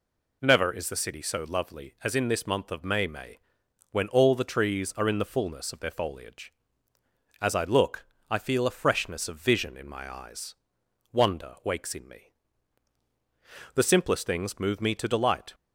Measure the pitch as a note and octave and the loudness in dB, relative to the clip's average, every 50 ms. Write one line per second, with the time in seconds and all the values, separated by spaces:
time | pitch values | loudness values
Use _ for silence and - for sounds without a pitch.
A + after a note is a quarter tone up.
0 | _ _ _ _ _ _ _ _ B2+ C3+ C3+ G#2 F#2 F2 - - F2 - G2 - | _ _ _ _ _ _ _ _ 6 6 6 6 6 0 -2 -4 -8 -6 -6 -6
1 | - F#2+ D2+ D#2 D2+ - - F2+ D#2+ D#2 F2 F2+ F2 - E2+ D2+ C#2 C2+ _ _ | -6 -6 -8 -8 -8 -6 -6 -6 -6 -2 -2 -4 -4 -4 -10 -16 -16 -16 _ _
2 | - A2+ G#2+ C3+ B2+ A#2 A2+ - - G#2 F#2+ G2+ F#2+ - - E2 - F#2+ G2+ G#2 | -6 -2 -2 0 0 0 -2 -2 0 -2 -2 -4 -2 -8 -10 -8 -4 -2 0 0
3 | G2 E2+ D2+ C#2 B1+ A#1+ - _ _ _ _ _ _ _ _ _ _ _ - G#2 | 0 -2 -4 -12 -14 -16 -20 _ _ _ _ _ _ _ _ _ _ _ -2 -2
4 | F#2+ - - B2+ C3 C3 C3 A#2+ B2+ - - B2 G#2+ G#2 G2+ F#2+ F#2+ - - - | -2 4 4 6 6 6 6 2 -2 -2 0 0 2 2 2 0 -2 -4 -2 0
5 | G#2+ A2 G#2+ G#2 G2+ - - C3 G#2+ F2 D2+ C2 - - - - - E2 - - | 0 0 2 0 -2 -2 -2 -2 -2 -2 -6 -8 -10 -10 -8 -6 -8 -8 -4 -4
6 | E2+ D2+ C2+ C2 A#1+ A1+ _ - - - _ _ _ _ _ _ _ _ _ _ | -6 -6 -6 -10 -16 -18 _ -18 -20 -20 _ _ _ _ _ _ _ _ _ _
7 | _ _ _ _ _ _ _ _ G#2 G#2 G2+ F#2 E2+ E2+ A2 C#3 F#2 - - - | _ _ _ _ _ _ _ _ 0 2 2 2 0 4 4 4 4 4 0 -14
8 | - _ _ _ _ _ A2 G#2 - - C3 B2 B2 B2 - - - C#3+ - - | -16 _ _ _ _ _ -4 -4 -2 0 0 0 0 -2 -2 2 2 2 2 2
9 | - - E2 D#2 - - E2+ D#2 - B2+ A#2+ F#2+ - D#2 B1+ C2 C#2 C#2+ C#2 C2 | -2 -6 -8 -8 -8 -8 -8 -2 4 4 4 4 2 -6 -10 -14 -16 -14 -14 -12
10 | C2+ C2+ C2 C2 B1+ A1+ A1+ - - - - _ _ _ _ _ _ _ _ _ | -12 -12 -12 -14 -14 -14 -14 -14 -14 -14 -16 _ _ _ _ _ _ _ _ _
11 | _ _ - A#2 A#2+ G#2 F2+ D#2 - C2 B1 - _ G2 F2+ E2+ - - - D2+ | _ _ 4 4 4 4 4 -2 -8 -14 -16 -6 _ -4 -4 -2 -4 -8 -10 -10
12 | B1 B1+ B1 A1 - _ _ _ _ _ _ _ _ _ _ _ _ _ _ _ | -12 -16 -20 -20 -20 _ _ _ _ _ _ _ _ _ _ _ _ _ _ _
13 | _ _ _ _ _ _ _ _ _ - - - - - _ C3+ B2 - F3+ F#3 | _ _ _ _ _ _ _ _ _ -20 -20 -20 -20 -2 _ 2 4 6 6 4
14 | - - G2 - - - F2 E2+ F#2+ G2+ - - F#2+ G2 G#2 - G#2+ A2 A2 - | 6 4 0 0 0 -2 -2 -2 -2 -6 -4 -2 0 0 0 0 0 -2 -2 -2
15 | - A2 A#2 A2 A#2+ B2 F#2 - - - - _ _ _ | -2 0 0 2 4 2 2 0 -4 -18 -20 _ _ _